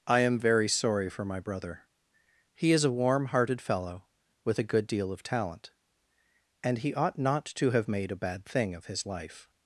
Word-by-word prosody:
I 120 +1 +6
am 125 -1 +3
very 115 -1 +5
sorry 105 -3 +2
for 100 +4 -8
my 95 -1 -5
brother. 95 -3 -9 0.7
He 165 - +3
is 160 -2 +6
a 145 - +4
warm 130 +3 +2
hearted 125 0 +2
fellow, 90 0 -4 0.4
with 110 - 0
a 125 - +2
good 110 -1 +1
deal 100 -4 -2
of 95 - -10
talent; 110 -9 -4 0.9
and 125 -1 0
he 145 +4 -2
ought 155 +2 0
not 135 +2 +1
to 135 -3 0
have 115 -3 +2
made 100 -2 -3
a - - -4
bad 90 +1 -6
thing 110 -5 -1
of 85 - -14
his - - -4
life." - - -10
115 Hz, 200 wpm, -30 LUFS, 95-125 Hz, 0.9 s, I